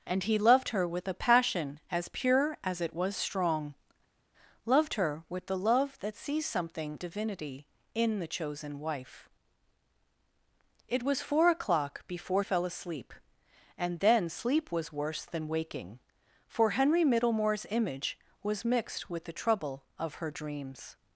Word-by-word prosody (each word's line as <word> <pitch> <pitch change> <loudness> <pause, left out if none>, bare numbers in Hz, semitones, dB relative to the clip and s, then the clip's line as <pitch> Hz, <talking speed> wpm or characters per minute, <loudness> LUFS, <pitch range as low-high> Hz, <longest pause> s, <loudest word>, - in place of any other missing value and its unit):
And 185 +1 -1
he 215 +2 +2
loved 245 +5 +7
her 185 -5 +1
with 175 +2 -5
a 190 - 0
passion 180 - +4
as 175 0 -2
pure 270 +4 +2
as 185 -2 -2
it 165 - -2
was 185 +4 -1
strong, 160 -8 -1 0.9
loved 295 +6 +4
her 160 -7 -1
with 180 +1 -6
the 190 -1 -1
love 250 +8 +2
that 210 +2 -5
sees 305 +1 -2
something 165 -5 -4
divinity 170 -7 -6 0.3
in 225 -2 +2
the 170 -4 -4
chosen 150 -3 -5
wife. 150 -4 -7 1.6
It 245 0 -1
was 280 0 +1
four 320 +4 +5
o'clock 170 - 0
before 185 +2 0
fell 185 -3 +1
asleep, 175 -6 -6 0.6
and 175 -1 -3
then 210 -4 +5
sleep 255 - 0
was 165 -1 -2
worse 150 +1 -4
than 160 -2 -5
waking, 155 - -5 0.5
for 225 -2 +3
Henry 295 +7 +4
Middlemore's 225 -5 +2
image 205 - -1 0.2
was 210 +1 -2
mixed 235 -4 -1
with 170 -1 -5
the 165 - -7
trouble 155 -9 -1
of 165 -2 -4
her 160 -2 -4
dreams. 145 -3 -8
180 Hz, 145 wpm, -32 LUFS, 160-230 Hz, 1.6 s, loved